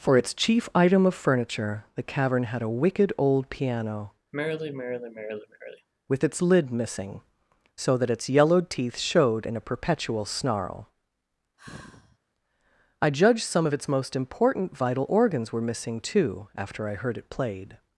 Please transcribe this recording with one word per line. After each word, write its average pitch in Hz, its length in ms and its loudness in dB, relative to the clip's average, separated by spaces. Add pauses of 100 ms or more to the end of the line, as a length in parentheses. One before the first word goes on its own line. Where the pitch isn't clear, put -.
For 135 160 6
its - 180 4
chief - 400 0
item 185 320 6
of 185 80 4
furniture 113 720 -2 (120)
the 131 120 -8
cavern 127 380 0
had 117 160 -6
a 113 80 -2
wicked 165 480 2
old 135 320 2
piano, 110 640 -4 (2000)
with 135 160 0
its 151 160 -2
lid 175 320 4
missing, 113 480 -6 (560)
so 131 220 0
that 120 100 0
its 117 220 -2
yellowed 160 400 4
teeth 123 260 -4
showed 113 480 2
in 113 140 -6
a - 80 -10
perpetual 120 580 -4
snarl. 104 640 -4 (2250)
I 151 80 2
judged 202 340 4
some 160 240 0
of 143 100 2
its 139 140 -4
most 135 300 -2
important 190 600 -2
vital 127 320 0
organs 175 440 0
were 117 80 -2
missing 117 400 -6
too 107 560 -2
after 104 320 -6
I 104 80 -6
heard 117 200 -4
it - 140 -14
played. 110 480 -6 (200)